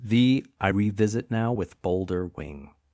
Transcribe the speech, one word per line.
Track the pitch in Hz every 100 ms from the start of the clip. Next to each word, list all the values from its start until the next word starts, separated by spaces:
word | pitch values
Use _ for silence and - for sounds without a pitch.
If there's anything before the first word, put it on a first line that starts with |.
Thee | 107 117 127 135 - _
I | 95
revisit | 98 104 101 107 113 -
now | 113 117
with | 120 87 -
bolder | 92 92 92 90 90
wing. | - 73 71 71 _ _